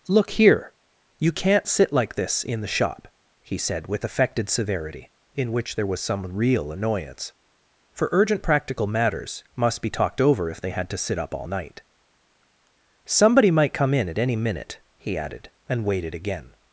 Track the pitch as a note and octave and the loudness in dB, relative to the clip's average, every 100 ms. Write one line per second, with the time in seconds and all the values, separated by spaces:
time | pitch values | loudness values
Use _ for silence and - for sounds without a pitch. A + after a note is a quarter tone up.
0 | - G3+ G3 - A3 D3 - _ _ _ | 4 2 4 6 6 6 0 _ _ _
1 | _ _ D#3+ D#3+ F#3 G3+ - - G3 C#3 | _ _ -2 0 2 2 2 2 4 2
2 | A2 - F#2 - - A2+ G#2 - G#2 - | 0 -4 -2 -4 -4 -6 -4 0 0 -2
3 | - _ _ _ - F#2+ - E2+ - G#2 | -16 _ _ _ -8 -4 -2 -4 -4 -4
4 | A2 - C3 - G#2 - G#2 F#2 D#2 D2 | -4 0 0 0 -2 -2 -2 -4 -6 -12
5 | - _ _ - A#2+ A#2+ A#2 - G2+ F#2 | -18 _ _ -6 -2 -2 -4 -4 -2 -2
6 | - G2 F#2 F#2+ A#2+ A#2+ D2 E2+ A2 G#2 | -4 -4 -4 0 2 2 0 -4 -2 -2
7 | C#2+ C2+ - _ _ _ _ _ _ - | -6 -12 -14 _ _ _ _ _ _ -4
8 | D#3+ F3+ G#3 G#3 - D3+ - B2 G#2 A2 | 0 2 2 0 0 0 0 -4 -2 0
9 | A#2 E2 - - _ - A#2 - A2 - | 0 -2 -10 -14 _ 0 0 0 -6 0
10 | G2+ - C#3 A#2+ E2 D#2 F#2 F2+ F2 G2 | -2 4 4 4 0 -4 -6 -6 -6 -6
11 | - F2+ D2+ C#2+ D2+ F#2+ E2 - _ _ | -4 -4 -4 -6 -6 -6 -8 -16 _ _
12 | _ _ _ _ _ _ _ _ _ _ | _ _ _ _ _ _ _ _ _ _
13 | - - G#3+ A#3+ G#3+ D#3 D3+ - C3+ C#3 | -4 4 6 6 6 4 2 2 2 2
14 | F2+ D#2+ B2+ A2+ A2+ E2 - - _ _ | 0 -2 0 0 -2 -4 -10 -16 _ _
15 | - F2 D2 A#1 - _ - B2 G#2 F#2+ | -6 -4 -6 -10 -18 _ -6 -2 0 -2
16 | E2+ E2 G2+ F2+ B1+ _ _ | -4 -6 -6 -6 -10 _ _